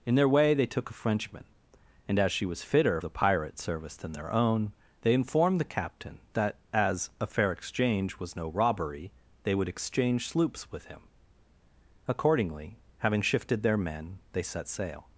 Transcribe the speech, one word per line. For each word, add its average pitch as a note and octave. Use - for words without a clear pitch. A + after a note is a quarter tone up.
In A#2+
their C#3
way D3+
they C#3
took -
a -
Frenchman, -
and G2
as G2
she -
was F2
fitter A#2+
the D#2+
pirate F2+
service D#2
than E2
their D#2
own, A2
they A#2
informed D#3+
the -
captain, -
that, G#2
as G2
"a A2
fair G2+
exchange G2
was F2
no E2
robbery," F2
they G2+
would G2
exchange B2
sloops -
with -
him; -
accordingly, F#2+
having G#2+
shifted A2+
their G#2+
men, E2
they F2+
set E2
sail. D#2